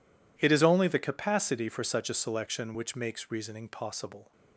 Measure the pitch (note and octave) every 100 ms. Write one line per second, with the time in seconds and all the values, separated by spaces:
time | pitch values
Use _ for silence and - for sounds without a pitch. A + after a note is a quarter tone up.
0 | _ _ _ _ D3 D3+ E3 F3+ F#3 C#3+
1 | - - - G#3 - A#2+ A2+ - A2+ A#2+
2 | - A2+ - A2 G#2+ - A2+ A2 A#2 B2+
3 | A#2 - - A2+ A2 G#2+ A2+ - A2 -
4 | G2 G2+ - _ _